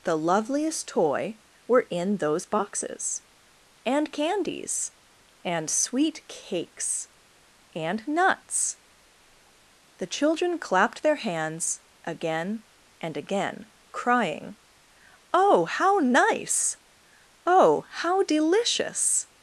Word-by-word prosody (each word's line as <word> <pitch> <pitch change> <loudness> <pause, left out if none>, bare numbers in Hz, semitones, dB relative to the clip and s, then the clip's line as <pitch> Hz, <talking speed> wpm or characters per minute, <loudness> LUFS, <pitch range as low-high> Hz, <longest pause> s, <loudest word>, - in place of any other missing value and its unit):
The 170 -3 0
loveliest 220 - 0
toy 225 - -1 0.3
were 245 +1 +4
in 175 +4 -2
those 150 +1 -1
boxes! 210 -1 -3 0.6
and 300 +1 0
candies, 345 +4 -2 0.5
and 165 -4 -3
sweet 295 - +1
cakes, - - -5 0.7
and 175 - -5
nuts! 355 +6 +1 1.2
The - - -7
children 325 +3 0
clapped 200 +2 +1
their 305 -1 +4
hands 165 - -3 0.2
again 170 +6 -5 0.4
and 160 -3 -7
again, 200 +6 -5 0.2
crying: 245 -1 -1 0.8
"Oh, 360 - +6
how 380 - +3
nice! 305 - +3 0.7
Oh, 365 +2 +6
how 365 +3 0
delicious!" 370 +8 +2
250 Hz, 90 wpm, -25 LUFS, -, 1.2 s, Oh